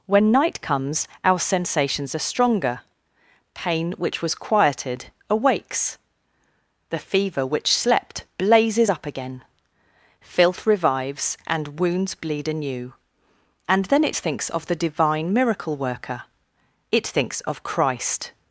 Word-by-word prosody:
When 200 +2 +5
night 280 +7 +3
comes 140 +1 -1 0.2
our 185 -1 +4
sensations 145 -7 0
are - - -2
stronger, 205 - +1 0.7
pain 170 0 -2
which 175 - -3
was 165 -1 0
quieted 140 - +1 0.2
awakes, 220 +6 +1 0.9
the - - -3
fever 195 -8 -1
which 150 +3 +2
slept 240 0 +1
blazes 225 +2 +5
up 180 -6 -1
again, 130 -3 -8 0.8
filth 180 +1 +2
revives 140 -10 +1
and 150 -1 -3
wounds 180 +2 0
bleed 150 -2 -5
anew, 135 -5 -5 0.7
and 190 +1 +3
then 290 +2 +4
it - - -1
thinks 160 -4 -2
of 165 -2 -4
the 175 - 0
divine 160 +1 0
Miracle 225 -10 +1
worker, 130 -3 -6 0.7
it - - +3
thinks - - -1
of - - -6
Christ. - - -1
165 Hz, 125 wpm, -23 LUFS, 145-200 Hz, 0.9 s, When